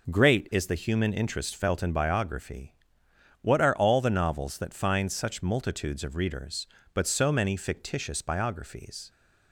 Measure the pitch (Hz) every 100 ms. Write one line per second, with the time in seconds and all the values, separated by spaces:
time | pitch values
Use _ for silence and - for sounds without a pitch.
0 | - 90 139 113 - 98 - 87 - 110
1 | 110 95 110 - - - 98 87 87 78
2 | 78 95 92 65 - 65 67 _ _ _
3 | _ _ _ _ - 147 151 - 110 127
4 | 120 95 85 73 69 - - - 98 95
5 | 95 - 117 - 90 117 104 - 76 73
6 | 76 78 92 67 69 - - - _ -
7 | 92 - 139 143 98 98 - - - 143
8 | - 73 - 82 120 85 - - - -
9 | - _ _ _ _